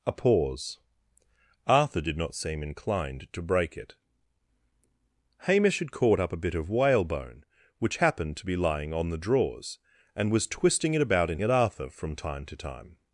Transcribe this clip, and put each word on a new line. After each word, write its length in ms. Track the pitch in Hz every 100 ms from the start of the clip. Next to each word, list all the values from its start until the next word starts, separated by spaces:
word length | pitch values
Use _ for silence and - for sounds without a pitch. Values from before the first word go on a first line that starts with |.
A 60 | -
pause. 680 | - 127 101 69 64 - - _ _ _ _ _ _ _ _ -
Arthur 340 | 131 147 87
did 160 | 78 76
not 180 | 80
seem 280 | - 82 78
inclined 640 | 76 73 - 98 71 65 -
to 80 | -
break 360 | 85 92 85 -
it. 180 | - - _ _ _ _ _ _ _ _ _ _ _ _ _ _
Hamish 340 | - 202 202 -
had 120 | 165
caught 280 | - 120 95
up 140 | 90
a 40 | 82
bit 180 | 87
of 140 | 82 80
whalebone, 720 | 113 139 123 82 76 64 58 _ _ _ _
which 180 | 113 -
happened 400 | 165 - 78 71
to 80 |
be 100 | 92
lying 380 | 90 85 76 76
on 160 | 80 85
the 80 | 80
drawers, 600 | 90 131 80 60 - - _ _ _
and 160 | - 107
was 160 | 110 -
twisting 460 | - 175 - 160
it 80 | 156
about 280 | 120 92 85
in 120 | 82
at 80 | 107
Arthur 400 | 127 117 - 65
from 260 | - 80 76
time 300 | 80 71 71
to 100 | 73
time. 400 | 73 62 60 - _